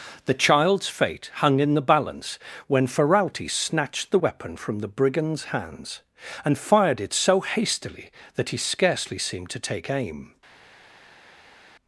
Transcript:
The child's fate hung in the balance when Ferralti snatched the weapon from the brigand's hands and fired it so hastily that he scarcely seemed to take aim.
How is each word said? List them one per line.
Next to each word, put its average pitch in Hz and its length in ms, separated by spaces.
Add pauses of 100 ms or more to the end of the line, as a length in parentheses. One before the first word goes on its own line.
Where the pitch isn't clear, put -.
(240)
The 135 80
child's 165 540
fate - 480
hung 139 240
in 147 160
the 151 60
balance - 580 (260)
when 131 220
Ferralti 156 600
snatched - 600
the 208 80
weapon - 400
from 107 240
the 104 80
brigand's 139 640
hands - 480 (460)
and 147 120
fired 185 440
it 98 100
so 190 300
hastily - 680 (260)
that - 140
he 123 80
scarcely - 600
seemed 90 320
to - 100
take - 300
aim. 82 460 (1500)